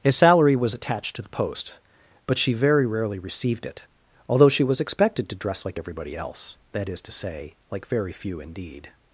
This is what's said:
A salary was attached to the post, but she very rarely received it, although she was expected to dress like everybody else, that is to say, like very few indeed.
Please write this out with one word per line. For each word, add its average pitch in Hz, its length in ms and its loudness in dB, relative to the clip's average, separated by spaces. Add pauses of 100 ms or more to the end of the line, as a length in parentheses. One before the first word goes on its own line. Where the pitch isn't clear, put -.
A 139 80 6
salary 160 440 6
was 120 180 0
attached - 420 -6
to - 60 -8
the 101 80 -16
post, - 480 -6 (480)
but - 140 0
she 127 140 2
very 139 340 2
rarely 107 320 -4
received 113 480 -2
it, - 180 -16 (420)
although 131 220 8
she 135 140 2
was 131 180 0
expected 190 480 0
to - 60 -6
dress 95 280 -4
like 90 160 -6
everybody 78 380 -10
else, - 420 -8 (140)
that 101 160 -4
is 90 140 -6
to - 100 -10
say, 78 440 -4 (140)
like 98 160 -8
very 101 280 -4
few 90 260 -8
indeed. 76 520 -14 (220)